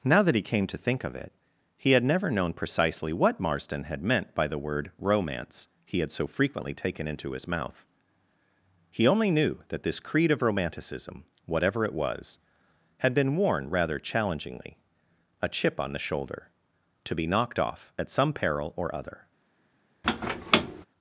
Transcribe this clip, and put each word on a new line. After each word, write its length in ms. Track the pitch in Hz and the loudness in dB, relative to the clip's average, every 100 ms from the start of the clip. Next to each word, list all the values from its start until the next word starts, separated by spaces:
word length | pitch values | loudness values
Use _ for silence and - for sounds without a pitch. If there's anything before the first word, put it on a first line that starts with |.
Now 200 | 127 180 | 6 6
that 120 | 180 | 6
he 60 | 117 | 2
came 240 | - 110 95 | 2 0 2
to 100 | - | 0
think 260 | - 127 | -2 -2
of 120 | 69 | -4
it, 160 | 64 - _ _ _ _ _ | -8 -12 _ _ _ _ _
he 140 | 156 | 4
had 120 | 127 | 6
never 280 | 123 180 190 | 6 2 2
known 220 | 104 87 | 2 0
precisely 600 | 82 82 - 82 - 80 | -2 -2 2 2 2 -4
what 260 | 87 196 233 | 2 2 2
Marsden 440 | 87 71 - 73 | 0 0 -2 -6
had 180 | 76 76 | -4 -4
meant 320 | 92 120 - | 0 0 -2
by 140 | - 78 | -2 -2
the 100 | 76 | -2
word 340 | 73 73 73 _ | -4 -4 -6 _
"Romance" 720 | 90 104 82 62 60 - - _ | 0 2 2 -6 -8 -12 -16 _
he 140 | - 90 | -4 -2
had 120 | 76 | -2
so 140 | - | -2
frequently 480 | 71 - 139 - 69 | -4 0 0 0 -8
taken 340 | 73 95 - 78 | -4 -6 -4 -6
into 260 | 73 69 | -6 -6
his 140 | 65 - | -8 -6
mouth; 380 | 87 62 - _ _ _ _ _ _ _ _ _ _ _ | -4 -6 -10 _ _ _ _ _ _ _ _ _ _ _
he 180 | - 117 | 4 4
only 220 | 208 214 | 6 4
knew 300 | 156 127 65 - | 2 2 -2 -6
that 160 | - | -4
this 160 | - - | -2 -4
creed 320 | - 151 165 | -2 2 2
of 100 | 135 | 2
Romanticism, 840 | 120 101 85 80 - 69 - - - _ | 2 2 0 -4 -10 -10 -10 -14 -20 _
whatever 400 | - 80 90 110 | -2 2 2 2
it 80 | 110 | -2
was, 460 | 78 69 - - - _ _ _ _ _ _ | 0 -2 -2 -8 -16 _ _ _ _ _ _
had 160 | 131 | 0
been 220 | 123 135 | 2 2
worn 340 | 156 196 85 67 | 2 2 0 0
rather 300 | 90 85 71 | 0 2 0
challengingly, 800 | - 117 104 76 64 62 - - _ _ _ _ _ _ | -2 0 0 -2 -6 -12 -14 -20 _ _ _ _ _ _
a 80 | 87 | -4
chip 320 | - 165 - | 0 0 0
on 140 | 69 | -4
the 60 | 71 | -4
shoulder, 500 | - 76 67 - - _ _ _ _ _ | -4 -4 -4 -10 -14 _ _ _ _ _
to 100 | - | -6
be 140 | 78 82 | -4 0
knocked 320 | 101 120 - | 0 0 0
off 340 | 62 - - - | -2 -4 -14 -8
at 140 | 82 | -4
some 220 | - 147 | 0 0
peril 400 | 147 87 73 76 - | 0 0 0 -4 -4
or 180 | 87 | -4
other. 320 | 71 - - _ _ _ _ _ _ _ _ - - - - - - - - - _ | -4 -10 -16 _ _ _ _ _ _ _ _ -6 -4 -6 -6 2 2 2 -12 -20 _